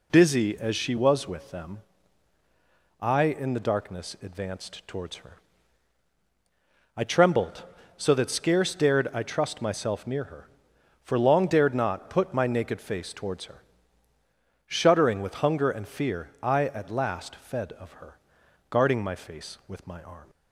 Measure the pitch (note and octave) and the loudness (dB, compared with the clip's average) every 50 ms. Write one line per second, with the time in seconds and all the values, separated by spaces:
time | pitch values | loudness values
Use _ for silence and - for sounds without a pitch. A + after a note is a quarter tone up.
0 | _ _ - D#3+ F3 D#3 C#3 B2 A2 G#2 G#2 - A2+ A2+ G#2+ - - - B2 A2+ | _ _ 8 8 8 8 4 2 0 0 -2 -2 -4 -4 -2 -2 -4 -4 -2 4
1 | B2 C#3 C#3+ C3 - - F2+ D#2+ - - - F2+ D#2+ D#2+ G2 G#2 - _ _ _ | 4 4 4 4 -2 -8 -10 -10 -10 -12 -12 -12 -12 -12 -14 -16 -16 _ _ _
2 | _ _ _ _ _ _ _ _ _ _ _ _ _ _ _ _ _ _ _ _ | _ _ _ _ _ _ _ _ _ _ _ _ _ _ _ _ _ _ _ _
3 | G#2 A#2 C3 C#3 D#3 D#3 C#3 - C#3 C3 B2+ A#2 G2+ A#2 G#2 G#2 - - F#2+ F2+ | -2 2 2 4 4 2 0 -2 -4 -4 -4 -2 0 0 0 0 -2 -6 -12 -12
4 | F2 - - _ - F#2+ F2+ F#2+ G2 F#2 F#2 F#2 - - - - _ - - F#2+ | -10 -12 -14 _ -16 -14 -10 -8 -8 -8 -8 -10 -12 -16 -16 -18 _ -10 -10 -10
5 | F2 E2+ - - - - - _ _ _ _ _ _ _ _ _ _ _ _ _ | -8 -10 -14 -18 -20 -20 -20 _ _ _ _ _ _ _ _ _ _ _ _ _
6 | _ _ _ _ _ _ _ _ _ _ _ _ _ _ _ _ _ _ _ A2+ | _ _ _ _ _ _ _ _ _ _ _ _ _ _ _ _ _ _ _ -4
7 | A#2 - - - F3 F3+ D#3 A#2+ F#2 - - - - - - - - - _ - | -4 0 6 6 6 6 6 2 0 0 -8 -16 -18 -20 -20 -20 -20 -20 _ -2
8 | - - C#3+ B2+ B2 - - - - E3 E3+ F#3 F#3 - - - D3+ C#3+ C#3 C3+ | 2 4 4 4 2 -2 -2 -2 0 2 2 2 2 0 0 2 2 4 4 2
9 | C3 - - A#2 A2+ - - - D3+ - - - A#2+ G#2+ G2+ - - A#2 G#2 - | 0 0 -4 -6 -6 -4 -2 -2 -2 -2 -4 -6 -4 -4 -4 -2 -4 -4 -4 -4
10 | - A#2+ C3 C#3+ B2+ - - D2 - _ _ _ _ _ _ _ _ _ _ _ | -6 -6 -6 -6 -6 -8 -14 -20 -20 _ _ _ _ _ _ _ _ _ _ _
11 | _ - C3 A#2+ A#2+ C3 D3 F3+ F#3+ F3 E3 D#3 D3 C#3 B2+ B2+ A#2 G#2+ F#2+ - | _ -2 0 2 6 6 6 6 4 4 4 4 4 4 2 0 0 0 -2 -4
12 | - - - F3 F#3+ F#3 - C3 B2+ B2 A#2+ A#2 A2+ - A2+ F#2+ - - G#2+ F2+ | -8 -2 -2 -2 -2 0 0 0 0 0 0 -2 -2 -2 -6 -8 -6 -8 -8 -8
13 | E2+ - - - - G2 F2+ F2 - - - - _ _ _ _ _ _ _ _ | -8 -10 -12 -10 -8 -8 -8 -8 -12 -18 -20 -20 _ _ _ _ _ _ _ _
14 | _ _ _ _ _ _ _ _ _ _ _ _ _ _ - - - E3 F3 E3 | _ _ _ _ _ _ _ _ _ _ _ _ _ _ -6 4 6 6 6 6
15 | D#3 B2 G#2 G2 G2 F#2+ - - - D3 D#3+ D3 C#3+ C3+ G#2+ A2 G2+ - - - | 4 2 2 0 -4 -6 -4 0 0 0 2 2 0 -2 -2 -4 -8 -12 -6 -4
16 | D3 C3+ F#2+ E2+ D#2+ - - _ - B2 C3+ C#3+ C#3+ C3+ - G#2+ G2+ F2+ G#2+ B2+ | -2 -2 -2 -4 -8 -12 -16 _ -2 0 0 0 0 -2 -4 -8 -10 -6 -6 -4
17 | C3+ A2 F2+ E2+ - - - - - - - B2 G#2 F2 - - F#2 F2 - - | -4 -4 -6 -8 -10 -16 -18 -20 -14 -8 -8 -8 -8 -8 -12 -18 -18 -18 -18 -20
18 | - D2+ - _ _ _ _ _ _ _ _ _ _ _ - A#2+ C3 C#3 C3 A#2 | -20 -20 -20 _ _ _ _ _ _ _ _ _ _ _ 2 2 4 4 2 0
19 | G2+ F#2+ F2+ - - - E2+ D2+ - - - _ _ - F#2+ - _ F2+ F2 F2 | -2 -4 -6 -8 -10 -16 -16 -16 -16 -16 -18 _ _ -16 -16 -14 _ -16 -16 -16
20 | - - F2 E2 D2 C#2+ _ _ _ _ | -16 -16 -18 -20 -20 _ _ _ _ _